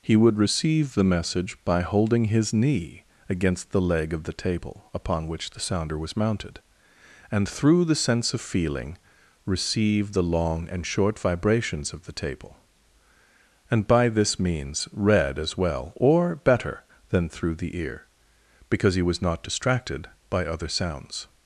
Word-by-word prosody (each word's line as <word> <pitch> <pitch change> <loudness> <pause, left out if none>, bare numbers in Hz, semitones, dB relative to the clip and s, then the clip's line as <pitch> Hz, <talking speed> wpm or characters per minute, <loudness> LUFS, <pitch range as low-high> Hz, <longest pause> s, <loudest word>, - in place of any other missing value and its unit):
He 115 - +4
would 110 0 +7
receive 140 +7 +2
the 100 - +4
message 90 0 0
by 85 0 +2
holding 110 +7 +2
his 110 0 +1
knee 110 - 0 0.2
against 90 -1 -1
the 100 - +2
leg 85 -2 0
of 80 -2 -5
the 80 - -7
table 85 +1 -6
upon 80 0 -4
which 80 -1 -6
the - - -18
sounder 80 -1 -3
was 80 +5 -8
mounted, 110 -1 -3 0.7
and 100 -1 0
through 165 - +4
the 155 -2 +3
sense 120 -4 +2
of 125 - -3
feeling 75 - -4 0.5
receive 105 +2 +1
the 95 - +2
long 85 -1 -1
and 90 -2 -7
short 105 +5 0
vibrations 90 -3 0
of - - -13
the - - -15
table, - - -8 1.1
and 110 -4 +1
by 120 0 +6
this 105 -2 +2
means 80 -5 -2
read 100 -10 +3
as 80 0 -3
well - - -2
or 170 +6 +4
better 130 -6 +1 0.3
than 90 -3 +1
through 85 -2 -4
the - - -7
ear, - - -7 0.6
because 95 -3 +3
he 95 - +2
was 85 -1 0
not 85 -2 -2
distracted 125 -1 -2 0.2
by - - 0
other - - -5
sounds. - - -4
100 Hz, 160 wpm, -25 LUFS, 85-115 Hz, 1.1 s, would